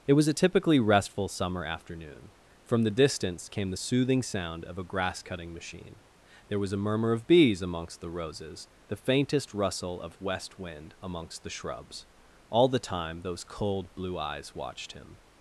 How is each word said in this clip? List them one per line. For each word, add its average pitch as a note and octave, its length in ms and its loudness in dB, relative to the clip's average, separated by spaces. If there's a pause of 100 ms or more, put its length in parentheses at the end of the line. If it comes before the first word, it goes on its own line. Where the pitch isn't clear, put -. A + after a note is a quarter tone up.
It C#3+ 60 8
was D3 140 8
a D#3 60 2
typically E3+ 460 4
restful G2+ 480 4
summer F2+ 360 -4
afternoon. D#2+ 680 -10 (360)
From A#2 160 2
the A2 100 4
distance G2 560 2
came G2 220 -4
the F#2 80 -4
soothing B2+ 480 2
sound E2+ 420 -6
of F2 140 -10
a F#2 60 -8
grass F#2 380 -2
cutting E2+ 300 -10
machine. E2+ 440 -14 (500)
There G#2 120 -2
was G2 140 0
a G2+ 40 0
murmur G#2+ 340 2
of A2+ 160 0
bees C3+ 340 8
amongst E2+ 400 -6
the F2 80 -10
roses, D#2+ 600 -10 (180)
the G#2 100 -4
faintest C3+ 560 0
rustle F#2 480 -2
of - 200 -12
west F#2+ 360 -6
wind E2 460 -12
amongst F2 400 -10
the E2 80 -10
shrubs. - 560 -10 (420)
All B2 200 6
the B2+ 100 2
time E2+ 440 -4
those F2+ 220 -6
cold G2 520 -4
blue F#2 240 -6
eyes D2 360 -8
watched C2 380 -10
him. B1+ 240 -18 (240)